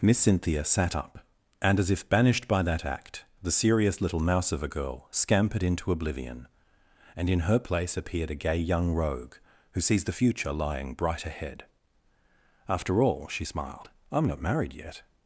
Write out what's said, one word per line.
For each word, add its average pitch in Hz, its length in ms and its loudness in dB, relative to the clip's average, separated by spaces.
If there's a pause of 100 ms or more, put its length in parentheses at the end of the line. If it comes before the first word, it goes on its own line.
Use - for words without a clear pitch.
Miss 110 140 6
Cynthia 85 480 2
sat 90 320 0
up. - 240 -6 (420)
And 98 160 4
as 98 140 2
if - 180 0
banished 117 380 4
by 95 160 2
that 82 220 0
act, - 400 -10 (180)
the 87 80 -2
serious 110 500 2
little 85 200 0
mouse 90 320 2
of 73 100 -4
a 73 60 -4
girl 67 420 -8
scampered 104 520 2
into 90 280 0
oblivion, 65 560 -4 (720)
and 87 120 0
in 90 120 4
her 107 180 2
place 87 380 -2
appeared 82 340 -4
a 76 40 -4
gay 80 220 -2
young 85 360 0
rogue 71 420 -2 (380)
who 95 80 -2
sees 101 240 0
the 95 80 -4
future 107 420 0
lying 73 400 -4
bright 82 320 -4
ahead. 78 400 -10 (1040)
"After 95 320 2
all," 78 280 2
she - 160 -6
smiled, - 440 -8 (240)
"I'm 147 140 2
not 71 160 -2
married 90 320 -2
yet." - 260 -14 (240)